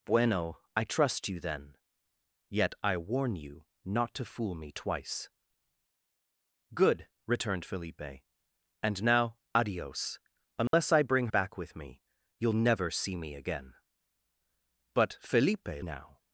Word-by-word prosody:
"Bueno, 100 -9 +2 0.2
I - - +3
trust - - +2
you 90 -3 -5
then. 75 -4 -6 0.7
Yet - - +2
I 100 -3 +3
warn 120 +7 -1
you 70 -4 -12 0.2
not 115 +5 0
to 125 - -4
fool 110 -7 -4
me 75 -2 -11
twice." - - -4 1.4
"Good," - - +4 0.2
returned 100 -7 0
Felipe. 80 -7 -8 0.6
"And 105 -2 0
now 120 0 +5 0.2
adios. 100 - 0 0.4
Unless 155 +10 +3
I 155 -2 +8
bring 130 -2 +3
back 95 -4 +1
with 85 -2 -8
me 70 -4 -13 0.4
you'll 115 -1 +2
never 110 -5 +3
see 95 +2 -1
me 80 -4 -7
again." 65 -2 -6 1.2
"But, - - +3
Felipe, 70 - +2
now?" 80 -6 -10
95 Hz, 125 wpm, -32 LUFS, 80-115 Hz, 1.4 s, I